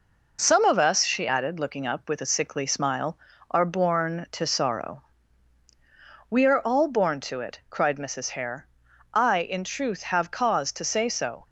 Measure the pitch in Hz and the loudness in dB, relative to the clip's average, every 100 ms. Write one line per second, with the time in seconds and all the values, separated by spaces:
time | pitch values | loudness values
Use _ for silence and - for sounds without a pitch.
0 | _ _ _ - - 330 427 220 151 190 | _ _ _ -4 2 4 6 4 4 2
1 | - - 151 127 131 175 147 143 131 135 | 0 -2 0 0 -2 -4 -6 -4 -6 -6
2 | - 147 139 - 143 147 135 - 139 131 | -4 -6 -2 -2 -2 -4 -4 -2 -2 0
3 | 143 - - - - 170 175 185 180 165 | -4 -8 -20 -20 -2 0 2 2 2 2
4 | 165 170 170 - 165 - 135 110 - 139 | 0 -4 -8 -6 -4 0 0 -2 -6 -12
5 | _ _ _ _ _ _ _ _ _ _ | _ _ _ _ _ _ _ _ _ _
6 | - - _ 240 269 269 226 262 311 233 | -20 -20 _ 4 6 4 2 2 2 4
7 | 180 143 - 131 120 - _ - 156 139 | 2 0 -6 -6 -6 -10 _ 0 0 2
8 | 139 - - 143 123 127 - _ _ _ | -6 -8 -8 -6 -8 -8 -14 _ _ _
9 | _ 214 247 185 170 185 185 - 269 190 | _ 2 4 2 0 -6 -6 -4 -2 -2
10 | - 180 170 - 240 175 143 - 160 220 | -2 0 0 0 2 2 -2 -6 -4 -2
11 | 233 - 131 - - | -2 -2 -4 -6 -16